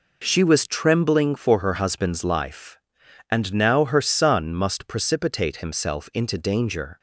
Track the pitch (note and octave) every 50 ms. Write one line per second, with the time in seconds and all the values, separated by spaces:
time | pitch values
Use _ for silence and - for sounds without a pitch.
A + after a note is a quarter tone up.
0 | _ _ _ _ - - - F3+ F#3 E3 D#3+ C#3 - - - - - D#3 D#3+ E3+
1 | E3+ D3+ D#3 D3+ D3 C#3+ C#3+ - - B2+ A#2 G2 F#2 F#2+ F2+ E2+ G2 F#2 - _
2 | G2+ F2+ F2 D#2+ - F2 E2+ D#2+ C#2 C2+ - - - - - _ _ _ _ _
3 | _ - - - - _ A2 A2+ G#2+ F#2+ G2 G#2 G#2+ A2+ B2 D3 D3+ B2 C#3 C#3+
4 | B2+ - - - D#3+ D3+ C3 F2+ D#2 D#2+ E2+ F2+ G2 G2+ - - - - - A2+
5 | - - D#3+ D3+ - D#3+ - - F#2 D2+ C2+ - - D#2+ D2+ - - F2 D2 D2
6 | - - - A2+ A#2+ A2+ - F2 - G2 G2+ A2+ A#2+ A2 F#2+ E2+ C#2+ C#2 - _